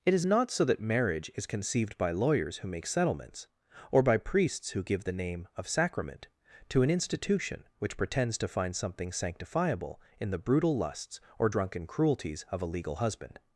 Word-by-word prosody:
It 180 +1 +6
is 180 -2 +2
not 230 +6 +4
so 175 - +3
that - - +2
marriage 110 -8 +1
is - - -5
conceived 110 +1 -2
by 90 -3 +1
lawyers 140 - +2
who 100 - -9
make 85 -3 -7
settlements, 175 -2 -1 0.4
or 135 - +8
by 120 -3 +6
priests 185 - +1
who 95 - -3
give 100 +1 -2
the 90 - -2
name 90 -1 -5
of - - -8
sacrament'' - - -1 0.4
to 130 - +5
an 130 - +5
institution 180 +2 0 0.2
which - - -4
pretends 120 -5 0
to - - -2
find 90 -2 -2
something 90 -2 -4
sanctifiable 90 -1 -2 0.2
in 105 - -4
the 95 - -2
brutal 145 - +3
lusts - - -5 0.2
or 110 - +4
drunken 95 -6 -2
cruelties 125 - 0
of 95 -1 -3
a - - -1
legal 85 -3 -5
husband. 115 -3 -4
110 Hz, 185 wpm, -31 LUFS, 90-150 Hz, 0.4 s, or